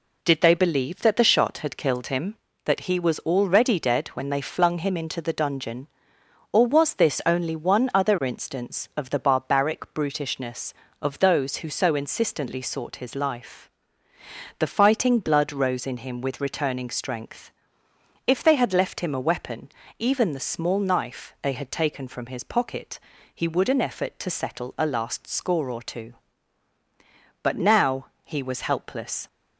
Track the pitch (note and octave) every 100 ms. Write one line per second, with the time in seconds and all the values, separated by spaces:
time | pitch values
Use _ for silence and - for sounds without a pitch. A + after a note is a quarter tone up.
0 | _ _ - D#3+ E3 E3+ F3+ D3 B2+ E3
1 | - G3+ A#3 - A#2 - C#3+ - C#3 B2
2 | A#2+ C3 F3+ - _ _ - C#3+ - F3+
3 | E3+ D#3 D#3+ F3+ G3 F#3+ - F3 B2 B2
4 | - - C#3 C#3+ - - F3 F3 F#3 F3+
5 | D#3+ - D#3+ D#3 D3 C#3 A#2+ A#2+ C#3 _
6 | _ _ _ _ _ G#3 A#3+ D4 D#4+ -
7 | D#3+ - - F3 E3+ D#3+ E3 G#3 B3+ G3
8 | F#3+ G3 B2+ - - C3 A#2+ - - -
9 | C3+ C#3 C#3 C3 _ C3+ C#3+ - - -
10 | C#3+ - C#3 - B2 A#2+ - - _ _
11 | D3 C#3 F#3+ D#3+ C3+ - D#3 - F3+ D3
12 | C#3+ - D#3 - C3+ C3 B2+ C#3+ A#2+ -
13 | B2+ C#3 C#3 B2 - - - _ _ _
14 | _ _ - - - _ D3+ - G3+ A3
15 | B3+ A#3+ E3+ D3+ D3 C#3+ C3 B2+ C3+ B2
16 | C3 B2 C3 - C#3 - C#3 B2+ B2 -
17 | - A#2 - - - _ _ _ _ _
18 | _ _ - C4+ D#4+ C#4+ A#3 F#3 F#3 -
19 | E3 C3 C3+ - - A#2 C#3 - - _
20 | A#3 C4+ G3+ C3+ - - E3 G3+ F#3+ F3+
21 | A#2+ - - _ C#3+ B2 C3+ - D#3 -
22 | C3 - A#2+ B2+ - A#3+ A#3+ - - -
23 | _ - - - E3+ E3 G3 C4+ C#3+ -
24 | C#3+ _ - - A#2+ - B2 - D3+ B2
25 | A#2 - - - - F3 C3 A#2+ - B2
26 | A2+ - _ _ _ _ _ _ _ _
27 | _ _ _ _ C3+ C3 F3+ G#3+ C#3+ C3
28 | - _ _ D3 C3 B2+ - C3+ - A#2+
29 | A2+ - - _ _